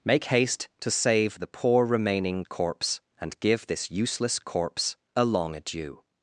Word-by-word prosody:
Make 145 +1 +3
haste 125 -1 +2
to - - -4
save 110 -2 +3
the - - -8
poor 125 -1 +3
remaining 100 -6 0
corpse, 85 -1 -2 0.2
And 80 -1 -9
give 110 +1 +2
this - - -4
useless 120 +5 -1
corpse 85 -1 -2 0.2
a 120 - +4
long 85 -9 0
adieu. 75 -1 -9
110 Hz, 155 wpm, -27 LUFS, 85-120 Hz, 0.2 s, a